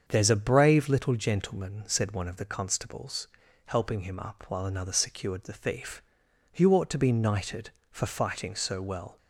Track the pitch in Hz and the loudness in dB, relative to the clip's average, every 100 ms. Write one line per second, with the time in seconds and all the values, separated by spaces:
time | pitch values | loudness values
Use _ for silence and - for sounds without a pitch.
0 | _ 110 107 107 107 131 147 156 139 135 | _ 2 4 4 6 6 8 6 4 0
1 | - 120 117 104 - 98 95 101 104 - | 2 0 0 -2 -2 -8 -8 -10 -4 -2
2 | 98 95 90 92 - - 92 - - - | -2 -4 -6 -8 -8 -6 -4 -4 -6 -12
3 | 131 - - _ _ _ - 120 110 110 | -10 -10 -10 _ _ _ -2 -2 0 -4
4 | 92 92 92 - - 92 95 95 92 - | -4 -8 -10 -12 -8 -4 -4 -4 -2 -2
5 | - - 101 92 - - - - - - | -2 -4 -6 -6 -10 -6 -6 -6 -10 -14
6 | _ _ _ _ _ - 185 190 156 143 | _ _ _ _ _ 2 6 6 2 2
7 | 135 117 110 104 - - - _ _ - | 4 4 2 0 -4 -10 -12 _ _ -6
8 | 113 - 107 - 92 95 - 95 95 92 | -4 -2 -4 -2 -8 -6 -4 -4 -4 -6
9 | - - | -8 -16